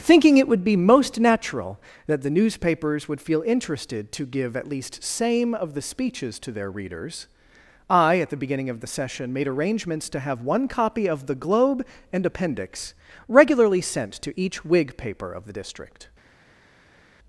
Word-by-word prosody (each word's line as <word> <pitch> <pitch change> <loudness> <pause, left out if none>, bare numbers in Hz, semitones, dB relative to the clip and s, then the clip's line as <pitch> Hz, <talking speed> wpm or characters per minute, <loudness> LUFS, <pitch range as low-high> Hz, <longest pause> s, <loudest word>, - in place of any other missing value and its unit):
Thinking 315 -3 +9
it 270 - +6
would 230 -6 +2
be 215 0 +3
most 245 +6 +5
natural 220 - +1 0.3
that 150 -3 -1
the 140 - -2
newspapers 160 -6 0
would 150 -3 -6
feel 160 0 -1
interested 145 - -3
to 145 - -6
give 130 -2 -5
at - - -6
least 135 -4 -9
same 235 0 0
of 180 -9 -6
the 145 - -5
speeches 220 - -6
to 130 - -11
their 100 -4 -8
readers, 95 -4 -11 0.6
I, 175 -2 +5
at 160 -6 -2
the 145 - -6
beginning 135 -1 -4
of 125 -3 -7
the 125 - -13
session, 130 -3 -7
made 140 +2 -3
arrangements 160 +3 -3
to 155 - -6
have 135 -3 -6
one 210 - 0
copy 225 -4 -1
of 150 -5 -4
"The 145 - -3
Globe" 245 - +1 0.3
and 185 0 -2
"Appendix" 175 +1 -5 0.3
regularly 245 -7 +7
sent 115 - -4
to 145 - -7
each 185 -2 -5
Whig 160 -6 +1
paper - - -9
of - - -14
the - - -16
district. - - -14
160 Hz, 175 wpm, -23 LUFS, 135-225 Hz, 0.6 s, Thinking